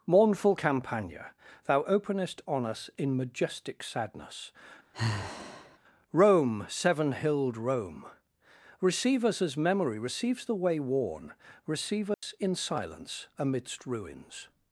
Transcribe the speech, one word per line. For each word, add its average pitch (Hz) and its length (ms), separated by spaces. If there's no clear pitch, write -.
Mournful 202 480
Campagna, 120 760
thou 143 180
openest 196 640
on 135 180
us - 320
in 135 200
majestic - 680
sadness. - 680
Rome, 151 560
seven 156 420
hilled 139 460
Rome! 113 500
receive 233 460
us 208 160
as 143 160
Memory 160 420
receives 233 460
the 233 100
way 175 240
worn; 123 540
receive 196 440
us - 300
in 190 160
silence, 85 720
amidst 131 480
ruins! 85 640